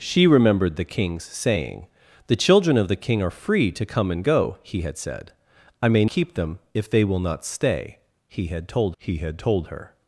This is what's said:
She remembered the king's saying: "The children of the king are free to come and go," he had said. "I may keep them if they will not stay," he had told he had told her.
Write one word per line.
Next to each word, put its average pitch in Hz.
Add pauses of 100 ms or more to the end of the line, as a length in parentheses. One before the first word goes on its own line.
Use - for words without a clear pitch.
She 180
remembered 107
the 90
king's 85
saying: 67 (400)
"The 123
children 180
of 104
the 95
king 110
are 90
free 160
to 110
come 101
and 87
go," 139
he -
had 80
said. - (480)
"I 120
may 107
keep -
them 82 (160)
if 107
they 110
will 95
not 87
stay," - (320)
he 87
had 85
told 101
he 85
had 80
told 98
her. 80 (140)